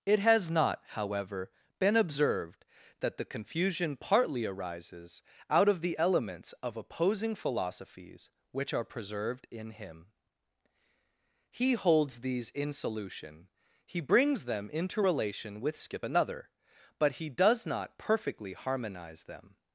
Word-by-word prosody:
It 210 +1 +5
has 225 -4 +6
not, 165 -1 +2
however, 100 -2 -4 0.3
been 200 +3 +4
observed, 150 - +2 0.3
that - - -2
the - - -4
confusion 170 - -2
partly 150 - +2
arises 85 -2 -7 0.3
out 205 - +6
of 190 -5 +2
the 175 0 -2
elements 120 - +1
of 120 -2 -5
opposing 200 - 0
philosophies 95 - -5 0.2
which 140 +1 -3
are 115 - 0
preserved 115 +1 -5
in 110 -1 -10
him. 95 -6 -14 1.4
He 255 +2 +2
holds 155 - +4
these 125 -3 -2
in 145 +1 -3
solution, 95 - -5 0.4
he 175 - -5
brings 255 - +4
them 105 -1 -4
into 185 +7 -1
relation 110 - 0
with 150 +2 -1
skip - - -1
another, - - 0 0.5
but 145 -3 +3
he 160 +1 -6
does 210 - +5
not - - -4
perfectly 110 - -1
harmonize 95 -12 -6
them. - - -16
130 Hz, 130 wpm, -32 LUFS, -, 1.4 s, has